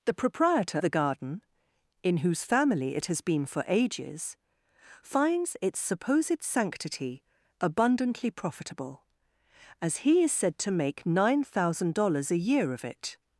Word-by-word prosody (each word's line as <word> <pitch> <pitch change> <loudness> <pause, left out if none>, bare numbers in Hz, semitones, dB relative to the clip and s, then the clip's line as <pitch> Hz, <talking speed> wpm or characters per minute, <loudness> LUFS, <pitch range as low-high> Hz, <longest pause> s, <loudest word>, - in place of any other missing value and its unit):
The 235 - +2
proprietor 300 - +2
the 175 - +1
garden, 145 - -2 0.6
in 180 -2 +2
whose 170 0 0
family 235 - +2
it 150 - -2
has 170 -5 -1
been 155 -6 -1
for - - -3
ages, 190 -6 -1 0.6
finds 335 +5 0
its 190 0 -2
supposed 300 - 0
sanctity 150 - -3 0.4
abundantly 240 +7 +2
profitable, - - -10 0.7
as 165 - -2
he 325 +5 +7
is 320 -4 +3
said 185 - +1
to 200 - -1
make 155 -3 -2
nine 210 +12 +4
thousand 175 -7 -1
dollars 165 -9 +1
a 175 - +3
year 185 - +1
of 120 - -11
it. - - -9
185 Hz, 140 wpm, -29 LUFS, 160-255 Hz, 0.7 s, he